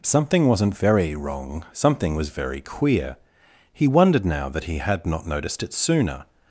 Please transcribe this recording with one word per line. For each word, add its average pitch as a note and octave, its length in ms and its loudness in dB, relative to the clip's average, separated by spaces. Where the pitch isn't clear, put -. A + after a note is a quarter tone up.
Something D3+ 440 2
wasn't G#2 280 2
very F#2+ 400 2
wrong, C#2+ 480 -8
something G2+ 420 0
was D#2 140 -4
very C2+ 300 -8
queer; D2+ 580 -2
he - 160 0
wondered D3 380 4
now C#2+ 240 -2
that D2 140 -4
he D#2+ 160 -6
had F2+ 260 -4
not D#2+ 220 -4
noticed D2+ 340 -6
it - 120 -10
sooner. F2+ 520 -2